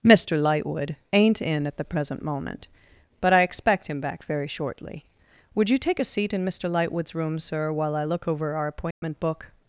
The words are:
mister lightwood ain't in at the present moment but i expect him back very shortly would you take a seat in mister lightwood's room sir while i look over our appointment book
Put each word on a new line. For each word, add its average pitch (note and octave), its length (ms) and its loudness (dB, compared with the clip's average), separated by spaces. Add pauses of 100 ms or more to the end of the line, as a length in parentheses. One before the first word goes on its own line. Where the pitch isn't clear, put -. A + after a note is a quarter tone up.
mister G#3+ 320 8
lightwood D3 600 0 (180)
ain't G#3+ 300 4
in D3 240 0
at C#3+ 100 -6
the D3+ 60 -6
present D3 400 -4
moment D3 460 -6 (520)
but F#3 140 4
i F3+ 80 8
expect - 460 0
him C#3+ 120 -4
back C#3 240 -8
very D3 240 -4
shortly - 560 -8 (500)
would G#3+ 140 2
you B3 80 4
take E4+ 240 0
a B3+ 60 0
seat G3+ 260 -2
in F#3+ 100 -2
mister F3 280 -4
lightwood's E3+ 440 -2
room D#3+ 240 -2
sir D#3 320 -4
while D3+ 240 -2
i D3+ 100 -2
look E3 220 -2
over D#3 280 -2
our D3+ 140 -2
appointment E3 520 -8
book D#3+ 320 -4 (160)